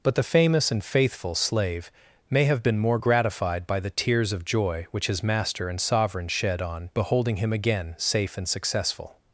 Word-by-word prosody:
But 135 Hz, -2 st, +2 dB
the 135 Hz, -, +3 dB
famous 165 Hz, +1 st, +4 dB
and 110 Hz, -3 st, -2 dB
faithful 130 Hz, -10 st, 0 dB
slave 90 Hz, -6 st, -1 dB, 0.4 s
may 140 Hz, +2 st, +4 dB
have 140 Hz, -5 st, +1 dB
been 115 Hz, -3 st, +2 dB
more 115 Hz, +2 st, +2 dB
gratified 110 Hz, -7 st, +1 dB
by 95 Hz, 0 st, -2 dB
the 100 Hz, +1 st, -6 dB
tears 115 Hz, 0 st, +1 dB
of 95 Hz, -5 st, -5 dB
joy 90 Hz, -4 st, -1 dB
which 105 Hz, -, -2 dB
his 100 Hz, -4 st, -2 dB
master 110 Hz, -4 st, -1 dB
and 90 Hz, 0 st, -6 dB
sovereign 95 Hz, -5 st, 0 dB
shed 90 Hz, 0 st, -1 dB
on 85 Hz, 0 st, -7 dB
beholding 120 Hz, +1 st, 0 dB
him 110 Hz, +3 st, -2 dB
again 105 Hz, -6 st, -1 dB
safe 100 Hz, -3 st, 0 dB
and 90 Hz, -2 st, -6 dB
successful. -, -, -2 dB
105 Hz, 185 wpm, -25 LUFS, 90-115 Hz, 0.4 s, famous